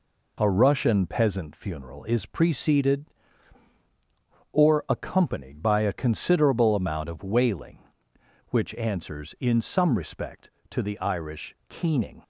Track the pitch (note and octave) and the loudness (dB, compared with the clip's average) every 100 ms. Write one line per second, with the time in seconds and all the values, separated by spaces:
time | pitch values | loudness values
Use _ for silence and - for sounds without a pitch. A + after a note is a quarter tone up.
0 | _ _ _ - G#2 F#2+ C3 C#3+ B2+ G#2 | _ _ _ 0 2 6 4 4 2 2
1 | F2+ - A2+ F#2+ D#2 - G2+ D#2 C2 C#2+ | 2 2 0 0 -8 -8 -8 -8 -10 -12
2 | G#2+ A#2 - - E3+ D3 - C#3+ C3+ C#3 | -2 -2 -2 0 0 0 0 2 2 -2
3 | D3 _ _ _ _ - _ _ _ _ | -6 _ _ _ _ -20 _ _ _ _
4 | _ _ _ _ _ - D3+ D3+ - C3 | _ _ _ _ _ 4 4 4 0 -4
5 | - F#3+ E3+ D#2+ C2+ D2 G#2 G#2+ G#2+ - | 0 0 0 -2 -8 -4 0 2 0 0
6 | A#2+ A2 - F3 D3 A#2+ A2+ G#2 F2+ D#2 | -2 0 0 2 4 4 2 2 0 -2
7 | D2+ E2 F#2+ A2+ B2+ F2 A#1 - _ _ | -4 -8 -2 0 0 -2 -8 -18 _ _
8 | _ _ _ _ _ A#2+ G#2 - A2+ F#2+ | _ _ _ _ _ -2 -2 -4 -4 -4
9 | - D2+ D2 - B2 A#2 - - F3+ A2 | -6 -10 -10 -4 0 0 0 0 2 0
10 | - - D#2 - - _ _ - G#2 G2+ | -4 -8 -10 -10 -20 _ _ -6 -4 -4
11 | F#2+ F2+ D#2 D#2+ - _ _ - E3+ D3+ | -4 -4 -6 -10 -14 _ _ -6 -2 0
12 | G2+ - | -2 -8